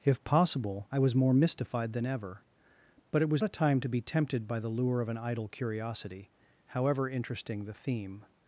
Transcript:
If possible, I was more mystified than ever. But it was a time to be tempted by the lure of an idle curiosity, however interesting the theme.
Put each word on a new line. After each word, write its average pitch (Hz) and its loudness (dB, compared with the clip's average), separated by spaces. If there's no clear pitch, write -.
If 135 2
possible, 117 2
I 139 0
was 131 4
more 131 6
mystified 120 2
than 120 -2
ever. 104 -6
But 151 2
it 156 2
was 151 2
a 208 0
time 143 4
to 127 -4
be 120 0
tempted 131 -2
by 117 -4
the 113 -6
lure 123 0
of 113 -2
an 113 -4
idle 117 -4
curiosity, 110 -6
however 131 0
interesting 117 -4
the 104 -10
theme. 104 -6